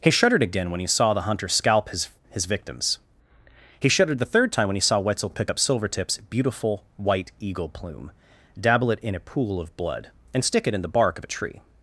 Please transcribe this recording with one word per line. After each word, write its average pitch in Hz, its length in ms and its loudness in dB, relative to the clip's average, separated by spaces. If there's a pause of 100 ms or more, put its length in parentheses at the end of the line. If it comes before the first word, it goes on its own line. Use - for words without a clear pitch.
He - 80 6
shuddered 233 320 4
again 92 300 0
when 87 80 -4
he 90 80 -4
saw 110 260 2
the 98 160 -2
hunter 101 180 -2
scalp 110 420 2
his 90 200 -6 (220)
his 90 140 -4
victims. 85 520 -4 (800)
He 139 100 4
shuddered 156 280 4
the 120 140 -2
third 240 200 4
time 107 160 2
when 98 100 -2
he 95 100 2
saw 107 120 4
Wetzel 101 300 0
pick 101 220 -4
up - 80 -4
Silvertip's 107 600 -2 (100)
beautiful 117 560 -2 (120)
white 98 440 0
eagle 92 280 -6
plume, 80 440 -14 (460)
dabble 117 320 4
it 107 100 0
in 104 140 -4
a 82 60 -6
pool 101 400 -4
of 80 160 -10
blood, 67 340 -6 (240)
and 127 100 0
stick - 220 0
it 110 80 0
in 92 80 -2
the 85 140 -4
bark - 220 2
of - 60 -12
a - 60 -16
tree. - 320 -8 (220)